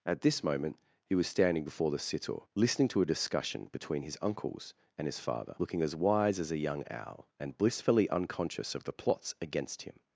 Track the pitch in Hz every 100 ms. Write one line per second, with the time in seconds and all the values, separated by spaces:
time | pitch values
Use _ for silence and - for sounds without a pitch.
0 | - 87 151 151 85 71 76 - _ _
1 | _ 95 85 - 92 80 73 - 80 71
2 | - 76 - 50 - 98 120 - 131 101
3 | 82 78 - 76 - 50 50 - - 76
4 | 71 - 101 101 - - - - _ -
5 | 76 - - 58 52 - 90 85 78 78
6 | 92 104 104 95 80 80 76 73 - 57
7 | 55 50 - _ 71 - 107 - - 120
8 | 98 87 90 - 82 - - - - -
9 | - - - - 80 73 69 - - -
10 | _